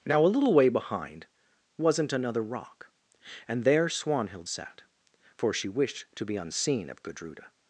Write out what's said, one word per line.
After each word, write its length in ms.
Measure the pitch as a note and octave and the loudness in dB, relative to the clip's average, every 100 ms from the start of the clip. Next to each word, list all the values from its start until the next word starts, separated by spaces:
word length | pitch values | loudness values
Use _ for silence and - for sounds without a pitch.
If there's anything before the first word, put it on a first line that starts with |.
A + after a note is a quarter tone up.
Now, 200 | - D3+ | 2 4
a 20 | E3 | 6
little 260 | B3 C#4 | 4 6
way 160 | D#3 C3 | 8 6
behind 580 | A2+ - G2+ C#2+ D#2+ - _ _ _ _ - | 4 -2 -6 -6 -14 -20 _ _ _ _ 0
wasn't 360 | D#3+ D#3 D3 | 0 2 0
another 280 | C3+ B2 A2+ | -2 -2 -2
rock 460 | G#2+ A#2+ - _ - _ _ _ - - - | -4 -8 -10 _ -20 _ _ _ -20 -18 -6
and 160 | A#2+ | 2
there 260 | A#2 D3+ E3 | 4 4 2
Swanhild 600 | - D3+ C#3+ G2+ F#2 E2+ | -2 -2 -2 -2 -8 -10
sat, 360 | - - - _ _ _ _ _ - | -12 -12 -18 _ _ _ _ _ -2
for 160 | A2+ | -2
she 160 | F#2 G2+ | 0 -4
wished 380 | A2 C#3 - - - | -2 -2 -2 -14 -10
to 80 | |
be 120 | G#2 G#2 | -6 -6
unseen 540 | E2 - - C3 D2+ | -6 -4 0 -2 -4
of 120 | A#1+ | -12
Gudruda. 440 | - D2 E2 D2 - _ | -12 -12 -12 -14 -20 _